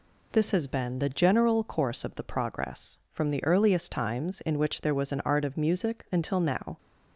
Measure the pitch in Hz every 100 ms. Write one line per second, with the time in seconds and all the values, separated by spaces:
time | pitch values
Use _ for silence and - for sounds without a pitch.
0 | _ _ _ 220 214 185 139 135 123 127
1 | 139 - 180 220 233 226 220 - 131 120
2 | 120 - - 131 120 - 64 - - -
3 | _ - 147 143 - 185 214 180 - -
4 | 110 120 165 - - 147 151 - 151 139
5 | 139 139 - 147 143 135 151 180 220 226
6 | - 175 156 185 160 123 - 165 _ _
7 | _